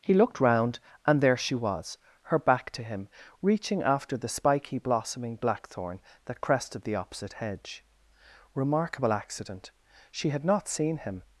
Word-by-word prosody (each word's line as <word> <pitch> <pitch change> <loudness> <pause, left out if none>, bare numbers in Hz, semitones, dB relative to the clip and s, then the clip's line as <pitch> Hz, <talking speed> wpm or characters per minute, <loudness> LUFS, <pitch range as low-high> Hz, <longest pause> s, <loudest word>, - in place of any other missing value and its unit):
He 195 - +4
looked 225 +5 +5
round, 120 -1 +4 0.3
and 150 -1 +6
there 130 -2 +7
she 130 - -1
was, 110 -6 -3 0.3
her 160 -1 +2
back 130 -3 +3
to 120 - -8
him, 100 -4 -8 0.3
reaching 205 -2 +2
after 135 0 +1
the 120 - -6
spiky 140 +1 +1
blossoming 120 -1 -2
blackthorn 100 -5 -4 0.3
that - - -9
crested - - 0
the - - -3
opposite - - -7
hedge. - - -9 0.7
Remarkable 140 -4 +1
accident! 100 -2 -7 0.4
She 160 - -1
had 145 0 -3
not 195 +2 +2
seen 155 0 0
him! 95 -9 -9
130 Hz, 155 wpm, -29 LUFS, 115-150 Hz, 0.7 s, there